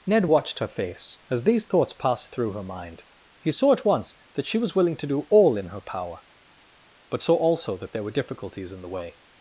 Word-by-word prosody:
Ned 215 0 +4
watched 155 -4 +3
her - - -3
face, - - -6
as 120 -2 -1
these 220 -1 +3
thoughts 185 - +2
passed 125 -4 -2
through 115 -5 -3
her 105 0 -8
mind. 90 -3 -12 0.4
He 155 - 0
saw 275 - +5
at - - -1
once - - +2 0.2
that - - -4
she 225 - +1
was 230 -3 -1
willing 175 -4 +3
to 150 - -6
do 145 +1 -2
all 210 - +7
in 95 -3 -6
her 100 +1 -11
power, 90 -3 -8 0.9
but - - -2
saw 165 - +5
also 165 - +1
that - - -13
there 110 - -4
were 105 - -6
difficulties 95 -2 -6
in 95 - -14
the 90 - -13
way. 90 -2 -9
125 Hz, 225 wpm, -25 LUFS, -, 0.9 s, all